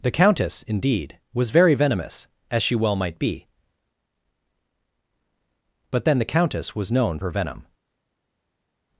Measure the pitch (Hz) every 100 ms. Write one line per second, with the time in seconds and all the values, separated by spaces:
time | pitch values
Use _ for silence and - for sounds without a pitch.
0 | 127 - 196 185 87 - - 107 131 107
1 | 71 - _ 120 120 143 180 127 143 101
2 | - - - _ _ 117 - 117 110 98
3 | 90 82 127 73 _ _ _ _ _ _
4 | _ _ _ _ _ _ _ _ _ _
5 | _ _ _ _ _ _ _ _ _ 123
6 | 156 135 117 160 175 85 76 110 98 123
7 | 110 78 92 92 82 55 - _ _ _
8 | _ _ _ _ _ _ _ _ _